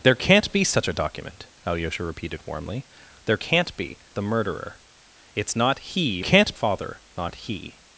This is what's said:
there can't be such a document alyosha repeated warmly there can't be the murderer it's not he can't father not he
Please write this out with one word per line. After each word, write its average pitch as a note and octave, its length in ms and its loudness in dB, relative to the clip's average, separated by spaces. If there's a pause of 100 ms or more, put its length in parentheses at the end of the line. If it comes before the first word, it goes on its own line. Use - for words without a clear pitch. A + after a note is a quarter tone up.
there B2+ 120 8
can't G3+ 360 4
be G2 120 2
such - 240 2
a F2+ 60 -2
document D2+ 540 -6 (180)
alyosha E2+ 380 -2
repeated E2 420 -8
warmly D#2 400 -8 (400)
there G#2+ 120 4
can't - 400 0
be E2 220 -8 (160)
the G2+ 80 -2
murderer G2+ 580 -4 (540)
it's - 220 -4
not A#2+ 240 2
he G#2+ 440 -4
can't G3 360 4
father - 480 -2 (160)
not E2+ 180 -4
he D#2+ 460 -10 (180)